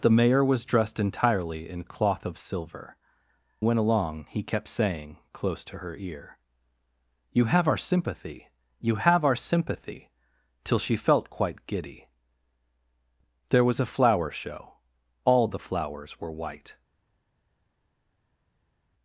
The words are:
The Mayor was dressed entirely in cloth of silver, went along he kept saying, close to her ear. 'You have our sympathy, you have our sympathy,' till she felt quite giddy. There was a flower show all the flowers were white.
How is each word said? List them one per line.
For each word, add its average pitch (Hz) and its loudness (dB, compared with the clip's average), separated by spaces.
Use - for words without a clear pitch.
The 120 4
Mayor 120 6
was 131 2
dressed 110 0
entirely 95 0
in 87 -8
cloth - -2
of 87 -6
silver, - -10
went 117 2
along 92 0
he 104 -6
kept - -4
saying, 80 -4
close 90 -6
to - -14
her 87 -10
ear. 85 -12
'You 123 2
have 165 2
our 120 2
sympathy, - -4
you 113 0
have 170 2
our 135 4
sympathy,' - -4
till 113 0
she 113 -2
felt 143 2
quite - -4
giddy. 73 -8
There 123 6
was 123 2
a 127 -2
flower 98 2
show - -12
all 123 6
the - -8
flowers 73 -6
were 82 -6
white. 78 -10